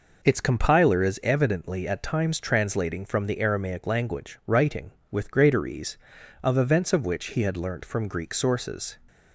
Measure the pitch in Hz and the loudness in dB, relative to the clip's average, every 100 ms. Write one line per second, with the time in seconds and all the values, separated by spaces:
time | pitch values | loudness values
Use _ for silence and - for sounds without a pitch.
0 | _ _ - - - 120 - 160 160 90 | _ _ 2 2 0 2 6 6 6 4
1 | 95 98 - 143 139 92 85 92 90 98 | 2 0 -2 2 2 0 -4 -6 -4 -6
2 | - 156 160 160 - 117 104 98 87 87 | -4 -2 -2 -4 -2 0 0 -2 -2 -4
3 | 101 107 101 - 107 104 95 90 - 113 | -4 -4 -2 -2 0 0 -2 -6 -2 -2
4 | 120 73 - - - 117 147 76 - _ | -2 -6 -8 -16 0 2 2 -2 -12 _
5 | _ 104 - 139 147 123 64 69 80 - | _ -6 -2 4 4 4 -4 -8 -10 -12
6 | - - - - 131 131 127 160 185 170 | -20 -20 -20 -4 0 2 2 2 2 0
7 | 92 85 - 127 101 87 90 87 - 117 | 0 -4 -4 -2 -2 -2 -6 -6 -6 -6
8 | 107 87 80 - 131 123 - - - - | -4 -6 -6 -2 0 0 -4 -10 -10 -14
9 | _ _ _ | _ _ _